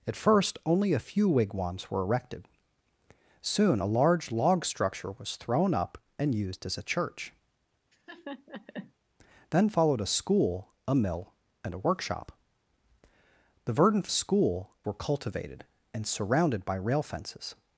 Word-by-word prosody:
At - - -4
first 210 -3 +4
only 175 +3 +3
a 140 - +2
few 205 - +1
wigwams 100 - -1
were 95 - -1
erected. 125 +6 -3 0.9
Soon 205 -5 +3
a - - -2
large 140 - +3
log 165 +9 +2
structure 95 -2 -2
was - - -6
thrown - - +1
up - - -3 0.2
and 145 -3 0
used 95 -3 -5
as 95 - -2
a - - -9
church. 175 +1 -4 2.2
Then 190 +7 +4
followed 160 - +3
a 100 - -4
school, 105 - +2 0.2
a 130 - +1
mill, 90 -9 -1 0.3
and - - -6
a - - -11
workshop. - - -2 1.3
The 120 - -2
verdant 205 - +4
school 105 - +2
were 105 - -3
cultivated 135 -1 -6 0.3
and 110 -1 -6
surrounded 110 - +2
by 95 - -3
rail 120 +11 0
fences. - - -10
125 Hz, 135 wpm, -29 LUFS, -, 2.2 s, first